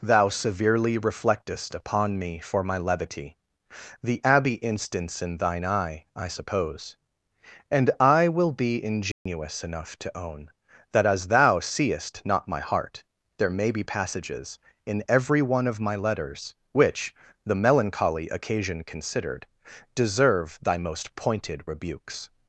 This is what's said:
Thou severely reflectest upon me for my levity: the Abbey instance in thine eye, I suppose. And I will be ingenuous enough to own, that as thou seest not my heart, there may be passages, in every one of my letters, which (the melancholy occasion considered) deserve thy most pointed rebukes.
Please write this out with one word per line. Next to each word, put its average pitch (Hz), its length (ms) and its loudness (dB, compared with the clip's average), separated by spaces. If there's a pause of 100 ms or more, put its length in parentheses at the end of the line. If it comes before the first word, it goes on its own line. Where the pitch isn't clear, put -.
Thou 107 260 6
severely 113 680 0
reflectest 107 760 -2
upon 104 420 -2
me 87 220 -6
for 95 240 -2
my 95 160 -2
levity: 85 580 -4 (640)
the 117 220 0
Abbey 135 320 6
instance 101 680 -4
in 87 160 -4
thine 87 260 -2
eye, 90 520 -2
I 92 140 -6
suppose. 82 680 -4 (760)
And 131 200 4 (100)
I 156 300 8
will 165 240 2
be 120 280 -2
ingenuous 95 800 -6
enough 82 360 -10
to - 200 -8
own, 78 340 -10 (400)
that 104 140 6
as 95 220 2
thou 113 320 6
seest - 640 -4
not 98 240 0
my 76 140 -4
heart, - 420 -4 (320)
there 95 160 0
may 104 200 0
be 104 120 -4
passages, 92 760 -8 (280)
in 104 240 -2
every 131 320 4
one 127 260 0
of 110 140 -4
my 104 160 -2
letters, 92 580 -4 (160)
which - 420 2 (300)
(the 104 120 0
melancholy 98 760 2
occasion 92 540 -4
considered) 73 640 -8 (500)
deserve 104 680 2
thy 90 160 2
most 82 360 -6
pointed 98 520 -4
rebukes. 78 640 -10 (180)